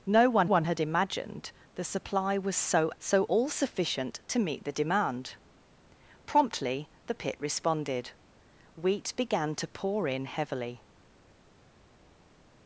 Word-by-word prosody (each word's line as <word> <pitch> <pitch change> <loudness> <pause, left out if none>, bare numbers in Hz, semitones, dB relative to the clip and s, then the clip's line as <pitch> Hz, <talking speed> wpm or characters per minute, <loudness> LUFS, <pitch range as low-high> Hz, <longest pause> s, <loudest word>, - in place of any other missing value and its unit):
No 225 +5 +7
one 195 -7 +4
one 175 -3 +4
had 170 0 0
imagined 185 +6 -1 0.2
the 180 - -4
supply 195 +2 -1
was 195 -1 -2
so 160 -3 +3
so 195 -1 +3
all 245 +8 +2
sufficient 180 - -1
to 250 - +1
meet 170 -11 -1
the 145 - -5
demand. 150 -4 0 0.9
Promptly 150 - +2 0.2
the 235 - -2
Pit - - -4
responded. 145 -3 -1 0.6
Wheat 185 +4 -1
began 210 -12 0
to 165 - -3
pour 200 +4 -2
in 130 0 -2
heavily. 125 -5 -5
175 Hz, 125 wpm, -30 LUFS, 150-200 Hz, 0.9 s, No